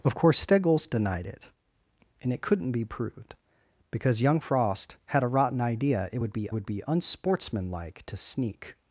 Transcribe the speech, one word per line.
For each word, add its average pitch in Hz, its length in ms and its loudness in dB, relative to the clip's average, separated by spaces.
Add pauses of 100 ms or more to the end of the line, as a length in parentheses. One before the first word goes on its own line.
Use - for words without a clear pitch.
Of - 120 2
course 165 240 4
Steggles 170 480 4
denied 95 400 -2
it, - 240 -16 (680)
and 127 120 -2
it 120 80 -6
couldn't 175 300 0
be 117 140 -2
proved, - 500 -10 (560)
because 117 300 0
young 147 180 4
Frost 120 580 0 (100)
had 139 160 2
a 123 40 0
rotten 127 340 2
idea 120 500 0
it 123 80 -4
would 117 160 -2
be 104 160 -4
would 107 160 -4
be 101 220 -4
unsportsmanlike 98 1160 -2
to - 100 -10
sneak. - 600 -6 (140)